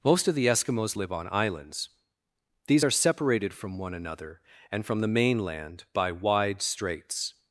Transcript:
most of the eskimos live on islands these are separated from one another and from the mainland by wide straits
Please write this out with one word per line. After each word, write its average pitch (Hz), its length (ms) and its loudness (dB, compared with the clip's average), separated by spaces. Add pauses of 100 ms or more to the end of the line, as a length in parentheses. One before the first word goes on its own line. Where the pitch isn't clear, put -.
most 170 240 6
of 180 60 2
the 135 140 2
eskimos 117 500 2
live 95 160 -4
on 85 180 -6
islands 92 600 -2 (760)
these 147 180 4
are 139 80 2
separated 120 600 0
from 92 280 -10
one 92 160 -6
another 80 460 -10 (300)
and 107 140 -4
from 110 140 -2
the 110 80 0
mainland 101 840 0
by 92 200 0
wide 101 500 0
straits - 720 -6 (180)